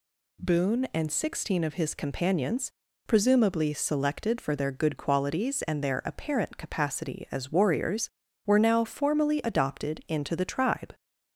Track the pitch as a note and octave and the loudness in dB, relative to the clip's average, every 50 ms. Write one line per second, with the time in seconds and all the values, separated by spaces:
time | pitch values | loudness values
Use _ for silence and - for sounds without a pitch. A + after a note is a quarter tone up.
0 | _ _ _ _ _ _ _ - F3 - F3 E3+ F3+ G3 A3+ B3 C4 - - E3 | _ _ _ _ _ _ _ -6 0 2 2 4 4 2 2 0 0 0 0 0
1 | D#3+ D3+ - - - D#4 - - - - F#3+ F3 E3 D#3 - - E3 D3 - - | 0 0 -2 -2 -2 -2 -4 -6 -2 0 0 0 0 -2 0 -2 -2 -2 -2 -4
2 | - C#3+ - - E3+ F#3 F#3+ D#3+ B2 C#3+ G#3+ C4 - - _ _ _ _ _ _ | -6 -6 -2 0 0 2 2 2 0 0 -2 -4 -4 -8 _ _ _ _ _ _
3 | _ - - G#3 G3+ B3 C4 B3+ A3+ G3 - D#3+ D#3 D3+ D3 - - - D#3 C#3 | _ 2 2 4 6 6 4 6 4 2 2 0 0 0 -2 -4 -2 -2 0 0
4 | C3+ C#3+ - - - G#3+ A#3+ A#3+ - - D3 C3+ C#3+ C#3 C3+ - D#3+ D3+ C#3+ - | 0 0 -2 -2 -2 -2 -2 -2 -2 -4 -2 0 -2 -4 -2 0 0 0 0 -2
5 | - - C#3 C#3 C#3 C#3+ D3 E3+ A3 C4+ C#4 - - - D#3 D3 C#3 C#3 C3 C3 | 0 2 2 2 2 0 -2 -2 -2 -2 -4 -4 -4 -2 -2 -2 0 -2 -2 -2
6 | - - - - - - D4 A#3+ E3 - - - - - - - D3+ C#3+ - - | -2 -6 -8 -6 -4 -2 0 0 0 -2 -4 -14 -12 -8 -2 -2 -2 -2 -2 -6
7 | - - - - - _ - C3+ B2+ - D#3 F3 G#3+ G3+ D3+ - - - F#3+ A#3 | -6 -6 -6 -8 -8 _ -6 -6 -6 0 2 2 4 4 2 2 0 -2 -2 -2
8 | - - _ _ _ _ _ _ _ - G#3 G#3 A3 A3+ A3+ A#3 A#3 - - - | -6 -8 _ _ _ _ _ _ _ 2 4 4 6 4 4 2 0 -2 -2 -2
9 | C#4+ C#4+ D4+ D4+ D4+ D4 D4+ D4 - A3+ F#3+ D#3+ C3+ C#3 - - - D3+ D#3 - | 0 2 2 2 2 2 0 0 -2 -2 0 0 0 0 -2 -6 -6 -6 -6 -6
10 | - - E3 D3+ D3 - E3+ D3 - - - - C4 B3+ - - - - - _ | -6 -4 -2 -2 -2 -2 -2 -2 -2 -4 -2 0 0 0 0 -2 -4 -16 -18 _
11 | _ _ _ _ _ _ _ | _ _ _ _ _ _ _